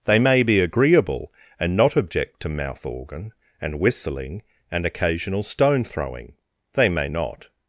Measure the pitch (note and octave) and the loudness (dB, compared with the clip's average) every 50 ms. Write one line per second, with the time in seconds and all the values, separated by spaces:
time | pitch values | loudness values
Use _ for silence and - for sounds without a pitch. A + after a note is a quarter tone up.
0 | _ - B2 A2+ B2+ C3+ C3 B2+ B2 A2+ A2 G2 F2+ E2 - A#2 C3+ D3+ F3 E3 | _ 4 4 4 6 4 4 4 4 4 4 4 4 2 2 2 4 6 6 4
1 | G2 D#2+ C2+ A#1 - - _ _ - _ _ _ - F2 F2+ G2 A#2+ D3 - D#3+ | 4 2 -6 -6 -8 -12 _ _ -20 _ _ _ -2 0 4 4 2 4 4 0
2 | G#2 E2 - D#2+ C#2 - _ _ - D#2+ D#2 D2 C#2 C#2 B1 - - C2+ B1 B1+ | -2 0 -2 -4 -4 -4 _ _ -8 -6 -6 -4 -6 -8 -8 -10 -10 -10 -10 -10
3 | B1+ - C#2 D2+ G2+ A2 _ _ _ _ _ _ - D#2 D2+ D2 F2 A#2+ - - | -12 -12 -12 -12 -12 -14 _ _ _ _ _ _ -8 -6 -4 0 0 0 0 0
4 | - D#2+ C#2 C2+ C2 C#2 E2 G#2 _ _ _ _ _ _ E2 E2+ E2+ E2+ - - | -6 -6 -6 -6 -8 -10 -12 -14 _ _ _ _ _ _ -6 -4 -4 -4 -4 -2
5 | F#2+ E2+ E2 E2 - G2+ F#2+ G2+ G#2+ - - - C#3 C#3+ D3 C3 A2+ - - D#2+ | -2 -2 -2 -2 -4 -6 -6 -6 -6 -8 -2 0 2 2 2 0 -2 -4 -6 -6
6 | C#2+ C2 B1+ B1 A1+ - _ _ _ _ _ _ _ _ _ C#3 B2+ G2 F2 D#2 | -6 -6 -8 -12 -16 -18 _ _ _ _ _ _ _ _ _ 0 2 2 2 0
7 | C#2+ C#2+ D2 E2+ D#2 A1+ - - - _ _ _ _ | -2 -2 -2 -4 -4 -4 -6 -12 -20 _ _ _ _